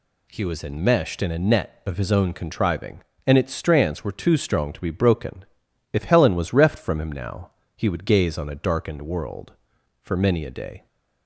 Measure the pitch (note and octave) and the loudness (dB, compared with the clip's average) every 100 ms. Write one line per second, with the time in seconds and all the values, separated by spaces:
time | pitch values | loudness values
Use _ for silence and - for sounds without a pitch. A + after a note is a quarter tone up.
0 | _ _ _ - F#2 D#2+ D2+ C#2+ G2 A2+ | _ _ _ -6 -4 -4 -8 -2 0 0
1 | D#2+ - F#2 E2 F#2+ A2 - _ - F2 | -2 -4 -4 0 2 0 0 _ -8 -4
2 | F#2 G2+ F#2 E2+ E2 - F#2 D#2+ G1+ - | 2 2 2 -2 -8 -2 -2 -2 -6 -16
3 | _ _ - C3 B2+ - - D#3+ F2 D2 | _ _ 2 2 2 -4 2 2 2 -2
4 | G#2 - E3+ D#3 - F#2+ D2 - F2 D#2 | -8 -2 0 0 0 -2 -2 -6 -8 2
5 | A#2+ A2 - F#2 - _ _ _ _ G#2+ | 2 4 -2 -12 -20 _ _ _ _ -6
6 | - E3+ C3+ F2 E2+ B2+ D3+ - - D#2 | 4 6 6 4 0 4 4 2 -4 -4
7 | D#2+ C#2 A#1+ G1+ F#2 _ _ _ G#2+ E2+ | -4 -8 -10 -10 -16 _ _ _ -2 -2
8 | F#2 G#2 F2 D#2+ D2 D2 F#2+ E2 - D2 | 2 4 4 -2 -8 -4 -2 -2 -4 -10
9 | D2+ F2 C2+ G1+ G1+ _ _ _ _ _ | -6 -6 -6 -10 -14 _ _ _ _ _
10 | - F2+ F#2+ E2+ C#2+ - G1+ - _ _ | -4 0 2 0 -4 -10 -12 -12 _ _
11 | _ _ | _ _